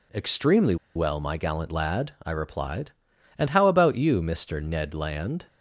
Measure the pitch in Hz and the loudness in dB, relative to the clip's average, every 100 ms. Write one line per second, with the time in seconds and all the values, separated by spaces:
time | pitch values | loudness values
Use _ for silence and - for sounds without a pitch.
0 | _ 107 - - 143 214 156 87 _ 82 | _ -6 -2 2 4 6 4 0 _ -2
1 | 78 76 73 80 80 78 80 80 78 95 | 0 0 -4 -4 -2 -4 -4 -2 -2 -2
2 | 76 _ - 80 78 - 69 87 151 _ | -6 _ -8 -6 -6 -6 -6 -6 -10 _
3 | _ _ _ - 147 175 196 180 170 123 | _ _ _ -4 0 4 4 6 4 2
4 | 156 104 82 82 - 78 76 80 76 78 | 2 2 0 -4 -6 -6 -4 -4 -4 -6
5 | 76 73 92 170 - _ | -6 -4 -6 -6 -10 _